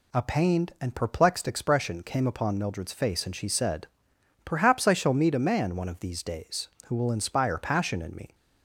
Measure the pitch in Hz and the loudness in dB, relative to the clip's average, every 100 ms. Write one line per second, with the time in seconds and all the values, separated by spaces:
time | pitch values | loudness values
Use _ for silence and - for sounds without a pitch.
0 | _ 127 - 147 175 170 175 - 127 - | _ -2 0 2 4 4 0 -4 -6 -2
1 | 113 - 175 - - - - 143 - 85 | -4 4 4 4 -6 -4 2 2 2 -8
2 | - 135 131 - 110 101 101 98 90 - | -4 0 0 0 -2 0 -2 -4 -10 -2
3 | 123 87 - 90 104 - 117 78 - _ | -2 -2 -6 -6 -4 -2 0 -2 -8 _
4 | _ _ _ _ - 160 220 254 214 180 | _ _ _ _ -6 2 2 4 2 2
5 | 147 131 165 139 147 240 101 90 92 87 | 2 4 4 2 0 0 0 -2 -4 -6
6 | 92 85 - 80 - - - _ - 117 | -8 -6 -8 -8 -8 -10 -10 _ -6 -2
7 | 120 113 - 135 127 82 - 151 170 87 | 0 -2 0 0 2 0 0 -2 0 -4
8 | 82 85 - _ _ _ | -6 -10 -16 _ _ _